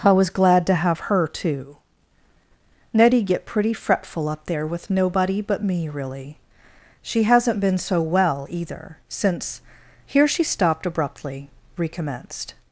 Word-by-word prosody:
"I 200 - +8
was 190 -1 +5
glad 180 -1 +4
to 190 - +4
have 170 -1 +1
her 185 -6 +1
too; 145 -3 -5 1.2
Nettie 235 +1 +6
get 185 -2 -1
pretty 220 +1 0
fretful 165 -7 -2
up 155 0 -6
there 155 -3 -3
with 170 +5 -7
nobody 190 +1 +1
but 210 0 -2
me, 175 -6 -2
really. 135 0 -9 0.6
She 225 -2 0
hasn't 240 -1 +4
been 190 -2 +2
so 180 -1 -1
well, 160 -4 +1
either, 170 -2 -9
since" 195 -4 -2 0.4
here 290 +1 +4
she 335 +3 +1
stopped 170 - 0
abruptly, 140 -4 -5 0.3
recommenced. 165 -5 -6
180 Hz, 140 wpm, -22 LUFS, 155-200 Hz, 1.2 s, I